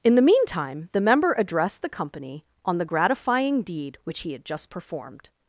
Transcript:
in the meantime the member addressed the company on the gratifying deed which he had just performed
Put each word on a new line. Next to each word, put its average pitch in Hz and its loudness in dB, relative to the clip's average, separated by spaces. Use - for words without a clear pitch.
in 233 6
the 247 6
meantime 175 2
the 196 2
member 277 4
addressed 170 -2
the 349 -6
company 143 -10
on 175 0
the 170 -2
gratifying 247 0
deed 151 -8
which 165 -8
he 160 -8
had 131 -12
just - -8
performed 131 -12